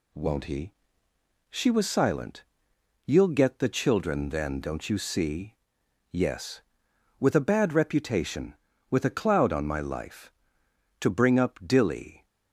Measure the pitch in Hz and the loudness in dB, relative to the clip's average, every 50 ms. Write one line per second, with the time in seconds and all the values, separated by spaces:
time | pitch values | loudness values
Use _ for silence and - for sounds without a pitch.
0 | _ _ _ 78 78 78 73 73 71 - 71 71 78 - _ _ _ _ _ _ | _ _ _ -4 -2 -2 -2 -2 -4 -6 -8 -8 -8 -10 _ _ _ _ _ _
1 | _ _ _ _ _ _ _ _ _ _ - - - 247 226 226 196 - - 208 | _ _ _ _ _ _ _ _ _ _ -12 -2 0 2 2 2 0 0 0 2
2 | 156 110 78 65 58 - - - _ _ _ _ _ _ _ _ _ _ _ _ | 2 2 0 -2 -6 -12 -14 -20 _ _ _ _ _ _ _ _ _ _ _ _
3 | _ - 131 180 196 185 147 - 135 131 - _ 139 117 - - - 147 117 98 | _ 2 4 4 4 4 4 2 2 2 2 _ -4 -2 -2 -2 0 2 2 2
4 | 78 85 71 71 71 71 76 78 76 69 67 67 - 80 78 78 - - 107 95 | 0 -2 -4 -2 -4 -4 -2 -4 -4 -2 -4 -4 -4 -6 -6 -6 -4 -4 -4 -4
5 | - - - - 85 76 76 85 98 107 _ _ _ _ _ _ _ _ _ _ | -4 -4 -2 -2 -2 -2 -4 -6 -10 -12 _ _ _ _ _ _ _ _ _ _
6 | _ _ - 87 90 76 64 - - - - - _ _ _ _ _ _ _ _ | _ _ -2 -2 -2 -2 -2 -6 -12 -16 -16 -18 _ _ _ _ _ _ _ _
7 | _ _ _ _ 127 135 - 156 131 - 202 220 214 175 143 156 156 - - 147 | _ _ _ _ 0 2 2 2 2 2 2 2 2 2 2 0 0 2 0 -2
8 | - - 120 90 78 - - 73 64 58 - _ _ _ _ _ _ _ - 131 | -2 0 -2 -2 -2 -4 -8 -10 -10 -10 -14 _ _ _ _ _ _ _ -2 0
9 | - 131 - - - 220 208 190 135 104 82 73 73 76 76 76 73 69 67 60 | 0 0 -4 -2 0 2 2 4 2 2 0 -2 -2 -2 -4 -4 -4 -6 -8 -8
10 | 57 - - - - - _ _ _ _ _ _ _ _ _ _ _ _ _ _ | -10 -14 -18 -20 -20 -20 _ _ _ _ _ _ _ _ _ _ _ _ _ _
11 | - 131 92 - 120 127 127 127 127 123 _ - 92 82 127 131 117 82 65 58 | -2 0 2 4 4 6 6 4 2 0 _ -12 -2 2 4 4 4 4 0 -6
12 | - - - - _ _ _ _ _ _ | -10 -16 -18 -20 _ _ _ _ _ _